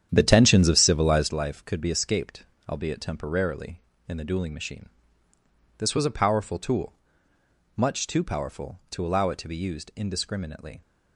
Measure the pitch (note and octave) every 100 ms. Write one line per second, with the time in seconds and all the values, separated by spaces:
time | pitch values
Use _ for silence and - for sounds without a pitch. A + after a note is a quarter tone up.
0 | _ - - G#2 A#2+ G2+ E2+ D#2+ - D#2
1 | D#2+ D#2 D2 D2+ D2 D2 - F2+ E2+ D#2+
2 | - G2+ - - _ _ - D#2 D#2+ C#2+
3 | - D#2 D2+ F2 F#2 C#2 - F2 _ _
4 | - E2+ A2 F#2 E2+ D2 - - - _
5 | _ _ _ _ _ _ _ _ A2 -
6 | C#3+ - G2+ G#2+ - E2+ - A#2 - _
7 | _ _ _ _ _ _ _ - C#3 -
8 | - D#3+ F3 D2+ C#2 - C#2 - _ -
9 | E2+ F#2+ F#2+ E2 E2 E2 F#2+ D#2 - -
10 | G2+ F#2+ - G2+ E2 D2+ D2+ - _ _
11 | _